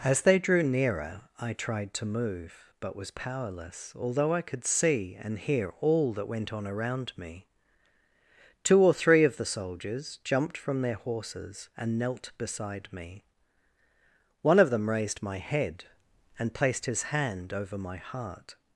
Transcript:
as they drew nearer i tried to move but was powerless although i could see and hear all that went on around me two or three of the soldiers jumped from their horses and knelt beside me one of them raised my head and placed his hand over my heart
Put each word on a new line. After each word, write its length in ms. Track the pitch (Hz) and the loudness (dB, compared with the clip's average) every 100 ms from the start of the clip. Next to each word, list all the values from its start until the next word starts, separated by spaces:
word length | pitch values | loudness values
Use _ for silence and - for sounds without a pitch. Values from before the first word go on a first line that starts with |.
as 180 | 135 139 | 2 4
they 180 | 202 190 | 6 6
drew 240 | 185 180 | 6 4
nearer 640 | 147 127 135 87 76 95 - - | 4 4 2 0 -4 -10 -16 -8
i 160 | 117 | -6
tried 400 | 107 - 107 101 | -4 -4 -4 -4
to 120 | - 107 | -6 -4
move 680 | 110 117 90 82 - - _ | -2 -2 -4 -10 -16 -20 _
but 160 | 98 | -8
was 160 | 98 98 | -8 -10
powerless 840 | - 127 131 113 90 85 - - | -8 -8 -6 -6 -8 -10 -12 -16
although 380 | - 120 123 151 | -6 -2 2 2
i 80 | 170 | 0
could 240 | 165 127 | -2 -6
see 500 | - - 170 131 92 104 | -2 2 2 2 -2 -8
and 180 | 107 110 | -6 -4
hear 380 | - 139 92 - | 0 0 0 0
all 320 | 151 165 139 | 2 4 2
that 140 | 104 107 | -2 -4
went 240 | 113 104 | -4 -4
on 140 | 110 | -4
around 480 | 101 101 117 127 123 | -4 -4 -2 -4 -6
me 300 | - 87 85 _ _ _ _ _ _ _ _ _ _ - _ | -10 -12 -12 _ _ _ _ _ _ _ _ _ _ -20 _
two 160 | - 190 | 6 8
or 160 | 185 | 8
three 280 | 156 - 160 | 6 6 8
of 140 | 151 - | 8 2
the 80 | |
soldiers 720 | 110 - 92 87 101 123 151 - | -6 -4 -6 -6 -6 -8 -8 -12
jumped 340 | - 135 151 - | 0 0 0 -4
from 240 | - 135 | -4 -2
their 140 | 123 | -2
horses 760 | 110 127 113 107 - 90 101 - - | -4 -6 -6 -6 -12 -12 -14 -18 -8
and 220 | 117 113 | -4 -2
knelt 320 | 123 123 - - | -2 -4 -12 -10
beside 520 | 113 - 104 101 - | -8 -6 -8 -8 -10
me 340 | 92 85 98 _ _ _ _ _ _ _ _ _ _ _ _ | -12 -12 -16 _ _ _ _ _ _ _ _ _ _ _ _
one 160 | 147 190 | 6 8
of 140 | 160 | 8
them 180 | 117 107 | 4 2
raised 320 | 110 107 - | 0 -2 -4
my 160 | 101 95 | -4 -6
head 480 | - 147 104 85 - _ _ _ _ - | -2 -2 -2 -6 -20 _ _ _ _ -4
and 160 | 117 | -4
placed 320 | - 135 117 - | 0 0 0 -4
his 160 | 113 - | -4 -2
hand 380 | 147 135 95 90 | -2 -2 -4 -6
over 240 | 101 98 98 | -6 -6 -6
my 200 | 92 92 | -6 -8
heart 580 | - 131 113 - - - _ | -10 -8 -8 -12 -16 -20 _